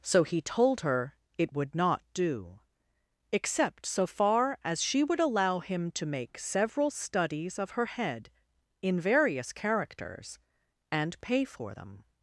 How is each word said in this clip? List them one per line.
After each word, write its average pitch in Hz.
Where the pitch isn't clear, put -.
So 180
he 165
told 247
her 131
it 160
would 143
not 175
do, 110
except -
so -
far 233
as 165
she 277
would 320
allow 196
him 170
to -
make 139
several 226
studies 170
of 196
her 240
head 147
in 185
various 190
characters -
and 156
pay 262
for 104
them. 98